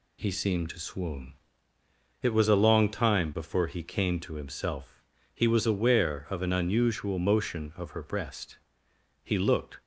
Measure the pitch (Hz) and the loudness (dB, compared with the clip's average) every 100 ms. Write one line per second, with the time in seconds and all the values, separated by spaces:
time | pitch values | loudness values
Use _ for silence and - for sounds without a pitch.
0 | _ _ 104 87 101 90 82 - - 92 | _ _ -4 -2 -2 0 -2 -8 -10 -6
1 | 87 69 65 - _ _ _ _ _ _ | -6 -6 -10 -16 _ _ _ _ _ _
2 | _ _ 123 110 104 101 110 110 107 - | _ _ 0 2 4 6 8 6 4 2
3 | 113 101 80 80 78 92 82 87 80 - | 2 2 0 -4 -2 -2 0 -4 -6 -2
4 | 95 87 82 78 71 - 90 71 - _ | 0 -2 -4 -8 -8 -6 -6 -6 -10 _
5 | _ _ _ _ 117 113 113 101 120 120 | _ _ _ _ 2 2 2 0 2 2
6 | 82 71 71 92 90 90 87 110 120 107 | 2 -4 -6 -4 0 0 0 2 0 -2
7 | 101 92 92 107 - 82 76 82 85 82 | -4 -2 2 2 0 -6 -8 -8 -10 -10
8 | 73 104 73 - - - _ _ _ _ | -6 -6 -6 -10 -16 -18 _ _ _ _
9 | _ _ - 98 101 104 - - | _ _ -4 0 2 0 -2 -20